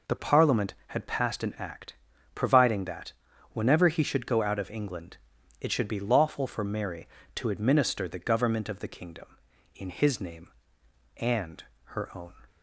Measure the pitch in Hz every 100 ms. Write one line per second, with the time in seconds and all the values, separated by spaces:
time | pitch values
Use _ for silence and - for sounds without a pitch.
0 | - 120 - 147 160 117 101 - - 113
1 | - - 120 - 110 - 90 - - -
2 | _ _ _ - 117 127 123 104 92 82
3 | - - _ _ - 113 110 156 175 156
4 | 143 135 - 113 104 104 95 107 104 87
5 | 85 - _ _ _ _ - - 104 104
6 | 101 127 151 - 131 - 101 107 101 85
7 | - - - - 113 95 110 151 127 -
8 | 92 87 - 113 117 113 107 101 101 -
9 | 87 85 - - _ _ _ - 92 -
10 | 147 123 90 82 85 _ _ _ _ _
11 | _ - 120 117 82 80 - _ - -
12 | - 92 87 - - _